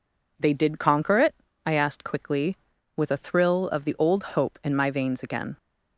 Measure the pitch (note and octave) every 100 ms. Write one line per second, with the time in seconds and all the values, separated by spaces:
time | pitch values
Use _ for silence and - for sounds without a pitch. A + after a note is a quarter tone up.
0 | _ _ _ _ D#3 C#3+ D3+ D#3 D#3 D3
1 | D#3+ G#3 D#4 _ _ _ - D3+ D3 -
2 | - D3 - C#3+ D#3 F#3+ _ _ _ -
3 | D3+ C#3+ - F3 F3 F3+ F#3 D3+ D3 -
4 | D#3+ G3 - - C3+ - C#3+ C#3 C#3 C#3
5 | C3 B2+ B2 B2 - C#3+ _ _ _